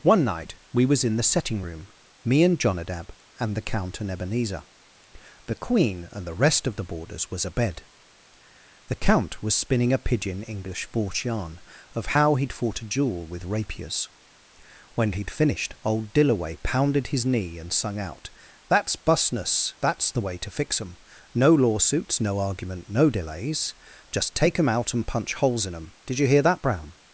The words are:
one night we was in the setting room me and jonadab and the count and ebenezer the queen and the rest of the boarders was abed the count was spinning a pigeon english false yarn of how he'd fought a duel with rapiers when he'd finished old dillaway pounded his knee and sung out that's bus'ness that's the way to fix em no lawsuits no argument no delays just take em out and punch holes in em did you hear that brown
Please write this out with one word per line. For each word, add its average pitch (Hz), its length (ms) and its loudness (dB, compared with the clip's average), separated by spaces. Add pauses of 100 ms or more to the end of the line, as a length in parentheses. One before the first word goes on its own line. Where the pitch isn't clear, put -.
one 180 200 6
night 85 320 -2 (180)
we 120 100 4
was 135 200 4
in 113 140 0
the 117 60 0
setting 117 380 0
room 85 320 -10 (320)
me 135 180 4
and 175 160 6
jonadab 87 560 -2 (240)
and 107 160 -2
the 104 60 -2
count 92 400 -4
and 101 100 -4
ebenezer 95 560 -4 (800)
the - 100 -4
queen 101 560 0
and 95 140 -8
the 85 80 -8
rest 135 320 2
of 113 120 -2
the 92 80 -6
boarders 82 440 -8
was 92 140 -6
abed 95 400 -4 (1040)
the 120 80 -2
count 156 460 2
was 107 120 0
spinning 120 380 2
a 135 60 2
pigeon 101 460 -2
english 95 420 -8
false 104 400 -2
yarn 90 340 -4 (340)
of - 220 -4
how 147 220 4
he'd 131 160 -2
fought - 300 -4
a 113 40 -12
duel 104 400 -2
with 87 180 -8
rapiers 92 640 -6 (840)
when 110 200 2
he'd 98 180 -4
finished - 420 0 (100)
old 110 300 -2
dillaway 98 480 2
pounded 139 460 0
his 120 180 -2
knee 98 320 -2
and 82 140 -10
sung 101 260 -2
out 95 320 -8 (380)
that's 202 260 2
bus'ness - 840 0
that's - 320 -2
the 120 100 -2
way 92 160 -6
to - 140 -8
fix - 280 -4
em 90 200 -10 (340)
no 131 180 6
lawsuits 131 680 2
no 101 180 0
argument 95 500 -6
no 135 220 4
delays 95 640 -6 (380)
just - 240 -4
take 139 240 2
em 143 80 4
out 117 260 0
and 117 140 -2
punch - 260 -4
holes 120 320 0
in 90 80 -8
em 80 220 -14 (100)
did 127 140 -4
you 139 80 4
hear 139 160 6
that 175 200 2
brown 85 340 -4 (180)